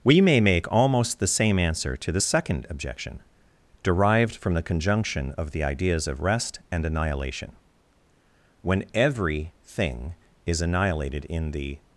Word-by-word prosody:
We 135 +9 +8
may 170 -11 +7
make 95 -5 +3
almost 120 0 +3
the 95 - 0
same 105 0 +4
answer 80 -6 -1
to - - -5
the - - 0
second - - +1
objection, - - -9 0.6
derived 110 +5 +3
from 95 -4 -2
the 80 - 0
conjunction 85 -4 -1
of 75 +1 -7
the 80 -2 -4
ideas 80 +3 -1
of 75 -2 -6
rest 110 +6 -1
and 80 -2 -2
annihilation. 75 -4 -4 1.1
When 95 +3 0
every 85 - 0
thing 65 +8 -5 0.3
is 85 0 -1
annihilated 85 -5 -1
in 80 -1 -5
the 70 -1 -8
85 Hz, 145 wpm, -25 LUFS, 75-105 Hz, 1.1 s, We